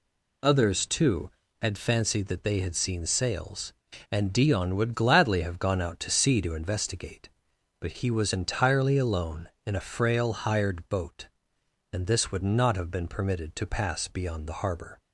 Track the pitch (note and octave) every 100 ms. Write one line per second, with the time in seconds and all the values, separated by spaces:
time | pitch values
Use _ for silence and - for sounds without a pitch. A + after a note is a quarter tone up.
0 | _ _ _ _ C3+ C#3 G#2+ F2+ - -
1 | D#3 F2 - _ _ _ A2+ G#2 - A#2
2 | G#2+ G#2+ G2 F#2 G#2+ G2+ F#2 E2+ - F2
3 | E2 - B2+ F2+ - - - _ _ -
4 | - G#2 G2+ G#2+ D3+ A2 F2+ F#2+ A2+ A2+
5 | A#2 E3 C#3+ F#2 E2 F2 F#2+ F#2+ F2 -
6 | - - C#3 A#2+ E2+ D#2+ E2 G#2 - -
7 | - - - _ _ _ _ _ E2+ -
8 | B2 A2 G2+ G2 F2+ - B2+ C3+ C3+ C#3
9 | B2 F#2 E2 D#2+ E2+ _ - G2 - -
10 | A#2 A#2+ A#2+ A2 A2 G#2+ G2+ F#2 - G2+
11 | E2 - - _ _ _ _ _ _ F#2
12 | F2+ A2+ - F#2 G2 A2 B2+ F#2+ E2+ F2+
13 | E2+ - G2 F#2 D#2+ - A2 - G2 D#2+
14 | - F#2 F2+ D#2+ D#2 - G2 E2 - -
15 | _